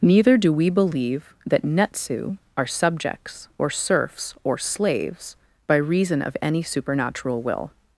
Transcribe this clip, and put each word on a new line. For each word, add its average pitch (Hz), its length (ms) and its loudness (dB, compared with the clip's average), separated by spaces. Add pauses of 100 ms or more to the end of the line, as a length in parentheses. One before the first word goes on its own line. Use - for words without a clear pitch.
Neither 214 320 8
do 190 160 4
we 160 200 2
believe 147 640 -2 (100)
that - 160 0
netsu 160 760 -2 (180)
are 131 80 -2
subjects - 840 -4 (100)
or 143 100 0
serfs - 640 -2 (120)
or 131 120 0
slaves - 800 -4 (320)
by 151 80 4
reason 165 460 2
of - 200 -6
any 160 220 -2
supernatural 131 800 -4
will. 117 320 -6 (240)